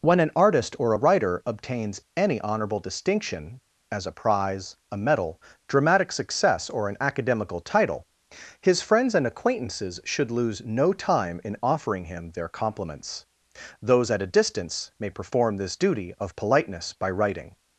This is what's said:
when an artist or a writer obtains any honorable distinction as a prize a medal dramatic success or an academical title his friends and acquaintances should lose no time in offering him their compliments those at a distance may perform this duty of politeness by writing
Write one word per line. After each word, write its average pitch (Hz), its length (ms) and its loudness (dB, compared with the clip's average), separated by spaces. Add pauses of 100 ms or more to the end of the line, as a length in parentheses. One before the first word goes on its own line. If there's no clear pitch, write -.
when 175 160 6
an 156 160 4
artist 175 440 4
or 117 140 2
a 107 60 4
writer 113 480 2
obtains 110 580 -6 (120)
any 175 240 0
honorable 104 400 -2
distinction 104 800 -4 (320)
as 101 160 -6
a - 60 -6
prize 98 640 0 (160)
a 104 40 -8
medal 101 440 0 (260)
dramatic 160 460 4
success - 560 0
or 107 180 -4
an 101 140 -4
academical 113 580 -2
title 127 480 0 (540)
his 185 200 4
friends 233 320 4
and 156 140 2
acquaintances 110 760 -4
should 117 260 -2
lose 117 320 -2
no 135 300 2
time 101 500 0
in 104 200 -6
offering 117 420 0
him 85 280 -12
their 82 160 -6
compliments 98 760 -8 (560)
those 123 300 4
at 101 100 2
a 95 120 -4
distance 110 680 0
may 104 100 -6
perform 110 480 0
this 95 200 -6
duty 113 420 -2
of 98 160 -6
politeness 110 580 0
by 95 200 -4
writing 92 440 -2 (240)